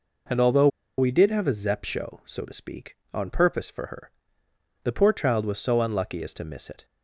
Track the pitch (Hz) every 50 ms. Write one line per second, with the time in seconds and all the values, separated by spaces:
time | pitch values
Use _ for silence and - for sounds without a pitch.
0 | _ _ _ _ _ - 127 123 123 123 123 139 143 147 _ _ _ _ _ -
1 | 131 127 123 165 196 208 214 214 190 151 113 104 98 101 104 - - - - -
2 | - - - - _ - - - - - - - _ - - - - - - _
3 | _ _ - 107 98 - - - 175 175 - - - - - - - - - -
4 | - - _ _ _ _ _ _ _ _ _ _ _ _ _ _ _ 123 117 -
5 | 196 208 214 - - 135 120 110 107 107 101 - - - 120 120 117 113 107 98
6 | 90 - - 85 80 80 - - 87 80 73 69 - - - - _ _ _ _